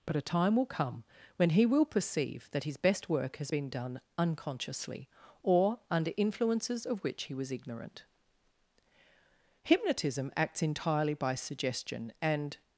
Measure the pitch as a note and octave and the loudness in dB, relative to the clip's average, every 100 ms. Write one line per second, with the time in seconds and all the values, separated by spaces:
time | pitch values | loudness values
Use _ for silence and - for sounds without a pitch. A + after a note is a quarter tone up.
0 | - D3 - E3+ F3+ A3 C4 - C3+ A#2 | -2 -4 0 2 4 2 0 -2 -2 -4
1 | - - - - E3+ E3 A#3 C#4 D4+ G3 | -14 -20 -20 2 4 6 6 6 4 2
2 | F3+ - B2 A#2+ - C#3+ D3+ C3+ F3+ G3 | 0 -2 -2 -6 -6 -4 -4 2 2 2
3 | - D3+ C3+ - C#3+ D3 C#3 C3 B2 B2+ | 0 0 0 -6 -4 -4 -4 -6 -6 -8
4 | _ - E3+ D#3 - B2+ - C#3 - A#2+ | _ 0 0 0 -6 -6 -8 -8 -8 -10
5 | C3 _ - - - F3+ G3 A#3+ _ E3 | -12 _ -20 -4 4 6 6 0 _ 0
6 | D#3+ - G#3 - A3+ A3+ - A#3+ - G#3 | 0 0 0 2 0 0 -2 -6 -4 -4
7 | C#3 - - C3+ C3+ B2+ C3+ A#2 - - | -4 -6 -8 -6 -4 -6 -8 -10 -10 -14
8 | - _ _ _ _ _ _ _ _ _ | -20 _ _ _ _ _ _ _ _ _
9 | _ _ _ _ _ _ - F4 G#4+ B3+ | _ _ _ _ _ _ 2 4 4 0
10 | D3 C3 C3+ - D#3 - D#3 D3 E3+ D3+ | -2 -4 -6 -2 -2 0 -2 0 0 0
11 | D3+ D3+ C3+ C3 - C#3 C3 B2+ - A#2+ | 0 -2 -2 -4 -8 -4 -4 -4 -8 -10
12 | A#2 - D#3+ D3+ D3 - _ | -10 -4 -2 -2 -4 -10 _